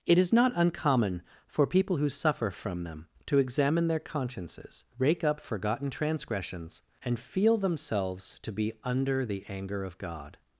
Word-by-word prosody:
It 170 - +7
is 180 +1 +5
not 245 +2 +6
uncommon 135 - +2 0.3
for 145 -2 +3
people 185 -1 +2
who 145 0 +2
suffer 140 -6 +1
from 90 -2 -6
them 80 -1 -10 0.2
to 140 - +3
examine 140 +5 +3
their 160 -1 +1
consciences, 125 - -7
rake 150 +6 +2
up 150 0 +2
forgotten 110 +6 -3
transgressions, 100 - -4 0.2
and 120 -1 -1
feel 205 - +3
themselves 100 - -2
to 110 - -6
be 110 +2 -2
under 130 +1 0
the 100 -3 -5
anger 95 0 -5
of 95 -1 -9
God. 85 -2 -9
130 Hz, 160 wpm, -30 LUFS, 100-155 Hz, 0.3 s, It